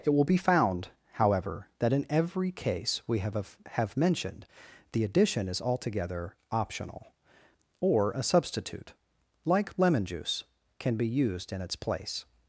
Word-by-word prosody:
It 150 - +5
will 145 0 +6
be 185 +5 +5
found, 160 - +3 0.2
however, 100 -4 +1
that 120 +2 +3
in 140 0 +1
every 180 +4 +1
case - - -1
we 115 -2 +1
have 105 0 -5
have 115 +1 -3
mentioned 170 +2 +1 0.5
the 115 -1 +2
addition 170 - +3
is 90 0 -2
altogether 100 -9 -3 0.2
optional, - - -4 0.7
or - - +4
a - - -4
substitute - - 0 0.5
like 190 +5 +1
lemon 165 - +4
juice 85 -3 -3 0.3
can 125 -4 -1
be 115 +1 0
used 115 -8 -1
in 95 - -5
its 90 - -4
place. - - -4
120 Hz, 145 wpm, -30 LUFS, -, 0.7 s, will